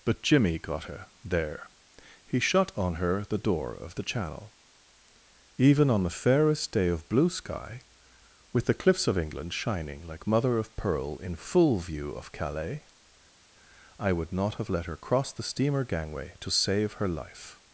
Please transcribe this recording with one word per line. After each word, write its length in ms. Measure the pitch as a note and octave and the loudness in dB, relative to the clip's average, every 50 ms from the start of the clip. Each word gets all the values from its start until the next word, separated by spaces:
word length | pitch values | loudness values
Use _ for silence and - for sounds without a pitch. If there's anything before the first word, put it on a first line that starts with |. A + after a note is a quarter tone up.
| _ | _
But 200 | - A2+ - - | 0 0 0 4
Jimmy 340 | - D#3 C#3+ A2 F2 E2 | 4 6 6 6 4 2
got 280 | D#2+ - - D2+ D2+ - | -2 -4 -6 -6 -6 -6
her, 240 | - C#2+ - - - - - - | -10 -12 -12 -14 -18 -20 -16 -6
there: 460 | F2 F2+ E2+ D#2+ D2+ D2+ - - - _ _ _ _ _ - - - - - _ | -2 0 0 0 -2 -6 -10 -14 -18 _ _ _ _ _ -20 -20 -20 -20 -20 _
he 140 | - - B2 | -2 -2 0
shut 320 | - - - F#3+ F#3+ - - | 0 2 2 2 2 2 0
on 180 | - F#2 F2+ E2+ | 0 0 0 0
her 300 | E2 F2+ F2 F#2 G2+ G2 | 0 2 2 2 0 0
the 120 | - A2 | -2 -4
door 360 | G2 - A2+ F#2 D#2 C2+ A#1+ G#1+ | -2 0 0 0 0 -2 -4 -6
of 220 | G1+ - E2 - | -8 -12 -10 -8
the 80 | - - | -8 -6
Channel; 500 | - - B2 F#2 D#2+ C#2+ - G#2 G#2 _ _ _ _ _ _ _ _ _ _ _ - - - _ _ _ - _ _ - | -4 -4 -4 -4 -4 -8 -10 -12 -16 _ _ _ _ _ _ _ _ _ _ _ -20 -20 -20 _ _ _ -20 _ _ 0
even 320 | - B2+ C#3+ C#3+ C#3+ D3 C#3 | 6 6 6 8 8 6 4
on 140 | A#2 G2+ F#2 | 6 4 2
the 140 | E2+ - | 0 -2
fairest 540 | - - B2 C3 D3 D#3 D#3 D3+ - - - | 2 4 4 6 6 4 4 2 0 -4 -2
day 160 | - A2 F#2 | 0 2 4
of 220 | F2 E2+ D#2+ - - | 4 2 0 -2 2
blue 200 | G#2 B2 D#3+ F3+ | 2 4 4 4
sky, 520 | - - - - D#2 - C2 D#2+ A2+ B2+ - _ - _ - - - - - - - _ _ _ - | 0 -4 -8 -8 -8 -8 -8 -10 -14 -14 -16 _ -20 _ -20 -20 -20 -20 -20 -20 -20 _ _ _ -2
with 120 | - - | 0 2
the 140 | - F3 - | 2 -2 4
cliffs 280 | - F#3+ F3+ - - | 4 2 4 4 0
of 100 | C3+ G2+ | 0 0
England 340 | F#2 D#2+ D#2 - C#2+ D2+ F2 | 0 -2 -2 -6 -8 -8 -6
shining 560 | - - - A#2+ G#2 F2 D#2 D2 C#2 D2 E2 | -8 -6 -4 -4 -4 -4 -4 -6 -8 -10 -12
like 200 | E2 D#2+ D#2+ - | -12 -12 -8 -2
mother 300 | G#2 A2 A2+ A#2+ B2+ A#2+ | 2 2 2 2 2 0
of 160 | A2+ A2 - - | 0 -2 -4 -8
pearl 400 | - - G#2 E2 C#2 C2 D2 D2+ | -4 -2 0 0 0 -2 -4 -6
in 180 | C2 - F2+ E2+ | -6 -6 -8 -8
full 440 | - - - - F3+ E3+ D3+ A#2 F#2 | -8 -10 0 4 4 4 6 4 0
view 320 | E2+ E2+ D#2 D2 D2 C#2+ | -2 -4 -8 -6 -6 -6
of 200 | - A#1 - - | -8 -10 -12 -14
Calais, 540 | - - F2 D2 D2 D#2 D#2 F2+ C3 D3 - - _ _ _ _ _ _ - - _ _ _ _ _ - - - - - - - - - | -8 -6 -6 -4 -4 -4 -6 -6 -8 -10 -12 -18 _ _ _ _ _ _ -20 -20 _ _ _ _ _ -20 -20 -20 -20 -20 -20 -20 -12 -2
I 140 | - G2 F2+ | 0 0 2
would 200 | E2+ D#2+ D#2+ F2+ | 0 0 -2 -2
not 220 | F#2 G2 G#2 - | -2 -2 -2 -2
have 160 | - A2 - | -4 -4 -2
let 160 | F#2 E2+ E2 | -2 -2 -2
her 100 | E2+ D#2 | -6 -10
cross 340 | - - - B2 B2+ C#3 - | -10 -2 0 0 0 0 -2
the 180 | - - - - | -8 -10 -10 -8
steamer 360 | - - C3 D3 C#3+ C#3 C3 | -2 -2 0 0 0 -2 -2
gangway 500 | - - E2 D#2+ D#2 D2+ C#2+ C2+ E2+ - - | -2 -2 -4 -2 -4 -6 -8 -8 -10 -12 -12
to 120 | - F#2 | -8 -2
save 420 | - - - - F#2+ G#2 G#2+ G#2 - | -2 0 0 2 2 2 0 0 -2
her 140 | - G#2 | -2 -2
life. 540 | F#2+ E2+ D2 B1+ - - - - - - - _ _ | -2 -2 -4 -6 -10 -14 -18 -20 -20 -20 -20 _ _